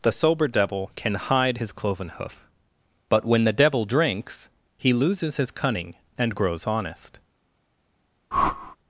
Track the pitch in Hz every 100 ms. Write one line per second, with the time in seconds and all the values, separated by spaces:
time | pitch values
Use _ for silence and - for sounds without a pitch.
0 | 117 - 160 160 147 113 98 98 95 -
1 | 110 101 - 131 127 117 113 - 104 92
2 | 87 - - - _ _ _ _ _ _
3 | _ 110 113 117 113 107 151 135 107 127
4 | 160 98 - - - _ _ _ 131 120
5 | 151 196 156 - 127 - 139 101 87 -
6 | _ - 117 110 95 85 110 110 87 80
7 | - - _ _ _ _ _ _ _ _
8 | _ _ _ - - - - -